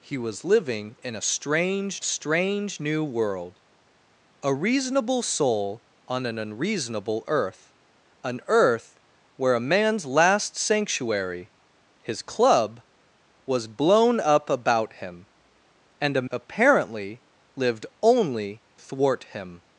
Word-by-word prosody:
He 140 - -7
was 115 -5 -7
living 120 - 0
in 125 -2 -8
a 100 - -10
strange 185 - -1
strange 190 +5 -1
new 155 +1 -2
world, 105 -10 -4 0.8
a 140 -1 +1
reasonable 255 - 0
soul 105 - -1 0.2
on 125 0 -3
an 115 -1 -6
unreasonable 110 - -4
earth, - - -3 0.5
an 125 -1 -5
earth 205 - +3 0.4
where 130 -1 +2
a 120 +3 -3
man's 215 +3 +3
last 175 +10 +4
sanctuary, 115 - -1 0.5
his - - -6
club, - - +3 0.7
was 125 -4 -1
blown 205 - +4
up 150 0 +3
about 115 -3 +1
him, 90 0 -14 0.7
and 145 -1 0
a 130 -1 -1
apparently 120 - +2 0.4
lived 120 -4 -1 0.2
only 130 - +2
thwart 135 -1 -1
him. 90 -2 -14
130 Hz, 110 wpm, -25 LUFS, -, 0.8 s, last